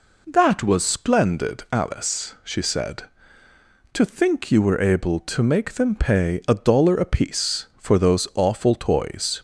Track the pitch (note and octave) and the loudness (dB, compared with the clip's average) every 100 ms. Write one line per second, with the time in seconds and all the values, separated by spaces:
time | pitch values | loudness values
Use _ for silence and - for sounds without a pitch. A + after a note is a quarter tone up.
0 | _ _ - F4 E4+ G#3 G#2 F#2 - - | _ _ 0 2 4 2 2 2 0 -4
1 | - A#3+ G#2+ E2+ C2+ - - A#2+ - - | 0 2 2 0 -4 -8 -6 -4 -4 -6
2 | - - - - - - - - B1 - | -8 -8 -10 -16 -8 -6 -4 -4 -6 -10
3 | - _ _ - _ _ _ _ _ - | -18 _ _ -20 _ _ _ _ _ -2
4 | G#3+ - F#4 E4 - A#2 G2+ F#2 G2 F#2 | -2 2 0 0 2 2 2 2 2 0
5 | F2 E2 - - A#2+ E3+ A3 - B3+ G#3+ | 0 -4 -4 -2 0 0 -2 -4 -2 0
6 | - G2 F2 F2 - A2 - A#2+ E3 F3+ | 2 2 2 -2 -2 0 2 4 4 2
7 | F3+ - - - - - - _ - G2 | -2 -2 -2 -2 -6 -8 -10 _ 0 4
8 | F2+ F2+ - - F#2+ G#2+ B2 A#2+ - D#2 | 4 2 -2 0 0 0 -2 0 0 -2
9 | - - - - | -2 -8 -8 -6